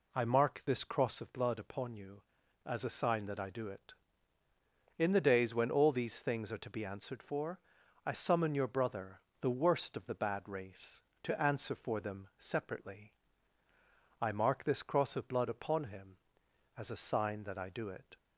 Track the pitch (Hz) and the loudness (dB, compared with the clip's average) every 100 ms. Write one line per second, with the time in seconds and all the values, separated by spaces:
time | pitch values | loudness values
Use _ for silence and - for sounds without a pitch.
0 | _ 131 117 131 143 - - 127 - - | _ -2 4 6 6 2 0 0 0 2
1 | 127 - - 127 123 113 - - 123 110 | 2 0 -8 0 0 0 -6 -6 -6 -8
2 | 98 101 _ _ _ _ - 117 120 - | -12 -16 _ _ _ _ -6 -4 -2 0
3 | 127 110 104 101 98 92 107 98 - - | 2 0 -2 -6 -6 -6 -8 -10 -16 -20
4 | _ _ _ _ _ _ _ _ _ - | _ _ _ _ _ _ _ _ _ 2
5 | 165 196 143 120 117 113 117 139 151 127 | 4 6 8 6 6 2 2 6 4 4
6 | 117 - - 113 107 110 - 110 101 101 | -4 -4 -4 -4 -4 -8 -6 -6 -6 -8
7 | - 127 - 143 156 180 _ _ _ _ | -8 -12 -6 -4 -4 -8 _ _ _ _
8 | - 135 - 170 165 143 131 135 127 101 | -6 -4 2 4 4 2 0 2 0 -2
9 | 95 104 _ _ 131 123 170 156 - 113 | -10 -14 _ _ -2 4 4 4 -2 -8
10 | - 101 107 98 98 98 95 92 - - | -8 -2 0 -2 -6 -8 -8 -12 -12 -12
11 | _ _ - - 147 143 - 127 - 107 | _ _ -6 0 2 0 -4 -6 -4 -4
12 | 101 98 95 _ - 160 - 120 101 101 | -4 -8 -14 _ -4 -4 -4 -10 -8 -16
13 | 107 _ _ _ _ _ _ _ _ _ | -18 _ _ _ _ _ _ _ _ _
14 | _ _ 113 104 113 139 - 139 - 143 | _ _ -2 2 2 2 0 -2 0 2
15 | 135 135 - 127 120 113 - 160 131 98 | 2 -2 -2 -2 -2 -4 -2 -2 -2 -10
16 | 95 92 _ _ _ _ _ - 107 113 | -16 -20 _ _ _ _ _ -12 -8 -4
17 | - 117 107 107 101 95 92 92 107 95 | 0 2 0 -2 -8 -8 -8 -6 -8 -8
18 | - - _ | -16 -20 _